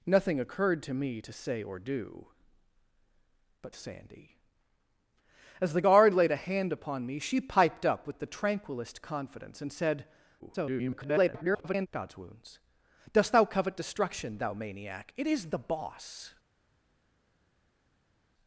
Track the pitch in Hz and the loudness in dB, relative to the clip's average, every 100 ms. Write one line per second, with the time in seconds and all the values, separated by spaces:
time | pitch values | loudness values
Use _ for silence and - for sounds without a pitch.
0 | - 190 190 147 120 - 196 165 147 131 | 4 4 4 -2 -2 0 0 0 -2 -4
1 | 139 113 - - - 117 104 92 107 139 | -4 -6 -10 -10 -6 -6 -6 -8 -6 -6
2 | 90 85 - _ _ _ _ _ _ _ | -6 -12 -18 _ _ _ _ _ _ _
3 | _ _ _ _ _ _ - - - 92 | _ _ _ _ _ _ -18 -14 -12 -12
4 | 92 - - _ _ _ _ _ _ _ | -16 -20 -20 _ _ _ _ _ _ _
5 | _ _ _ _ - - 185 160 185 196 | _ _ _ _ -20 -4 0 4 8 10
6 | 214 185 170 143 - 196 185 147 - 135 | 10 8 4 2 0 -2 0 -4 -4 -6
7 | 123 143 - 262 170 196 165 - 165 107 | -6 -6 -2 -2 2 6 6 6 0 0
8 | - - 139 - 208 202 - 127 117 - | -4 -8 -10 -4 -2 -2 -4 -8 -8 -12
9 | - 147 135 110 104 - 143 - 160 147 | -8 -6 -6 -12 -16 -10 -10 -2 0 0
10 | - _ _ _ - - 147 131 127 - | -6 _ _ _ -10 -6 -2 -2 -2 -4
11 | 139 151 180 - 170 202 160 196 190 131 | 0 4 4 2 0 0 0 -4 -2 -6
12 | 92 - 87 110 - - _ _ _ _ | -8 -12 -16 -16 -20 -20 _ _ _ _
13 | - 214 202 240 202 196 185 185 156 - | 2 2 6 6 6 2 -2 -6 -8 -2
14 | 190 - 131 104 113 104 110 98 101 95 | -2 -2 -8 -4 -4 -4 -8 -10 -10 -12
15 | - - 285 302 165 143 - 160 143 - | -12 -6 -2 -2 -2 -6 -4 -6 -6 -10
16 | - - - - _ _ _ _ _ _ | -16 -16 -18 -20 _ _ _ _ _ _
17 | _ _ _ _ _ _ _ _ _ _ | _ _ _ _ _ _ _ _ _ _
18 | _ _ _ _ | _ _ _ _